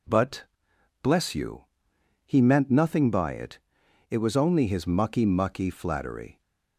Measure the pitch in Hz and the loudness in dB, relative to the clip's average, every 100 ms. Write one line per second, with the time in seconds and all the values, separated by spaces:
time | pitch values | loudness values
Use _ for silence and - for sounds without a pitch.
0 | - 110 127 - - _ _ _ _ _ | 2 0 0 -6 -20 _ _ _ _ _
1 | 127 170 - 78 58 57 _ _ _ _ | 0 0 -2 -6 -8 -10 _ _ _ _
2 | _ _ _ 139 123 143 139 127 160 170 | _ _ _ 4 6 4 4 2 2 0
3 | 131 98 80 58 60 - _ _ _ _ | 0 0 -2 -6 -12 -16 _ _ _ _
4 | _ 117 110 131 156 175 110 95 87 87 | _ -2 0 0 2 2 0 0 0 0
5 | 107 - 110 90 95 - 95 - 87 73 | 0 0 2 2 -2 -2 -6 -4 -6 -4
6 | 64 57 55 - _ _ _ | -6 -12 -14 -20 _ _ _